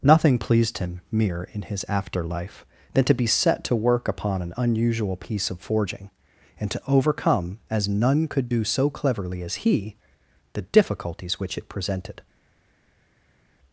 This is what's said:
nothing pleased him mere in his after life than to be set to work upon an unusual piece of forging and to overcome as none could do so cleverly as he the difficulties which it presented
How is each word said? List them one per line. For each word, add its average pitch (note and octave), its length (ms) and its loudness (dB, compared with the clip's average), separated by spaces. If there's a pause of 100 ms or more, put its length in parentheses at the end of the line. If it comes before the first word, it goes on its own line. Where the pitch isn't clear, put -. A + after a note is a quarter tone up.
nothing C#3+ 360 4
pleased A#2 400 2
him F2 220 -6 (100)
mere F#2 420 0
in G#2 100 -6
his - 240 -6
after F#2+ 360 -2
life E2+ 420 -6 (280)
than C3+ 120 4
to C#3 80 4
be A#2+ 140 2
set - 380 0
to B2 100 0
work A#2+ 320 2
upon G2 340 -2
an E2+ 140 -6
unusual A2+ 600 0
piece - 340 -6
of F2+ 100 -6
forging G#2 500 -2 (500)
and G#2 120 -2
to - 160 -6
overcome C3+ 720 2 (100)
as G#2 180 0
none C3 400 2
could B2+ 220 -2
do A#2 160 0
so C#3 260 0
cleverly F#2+ 540 -2
as F2 140 -6
he A2 400 0 (560)
the G#2 80 -2
difficulties - 760 0
which - 180 -6
it - 120 -10
presented F#2+ 520 -6 (1500)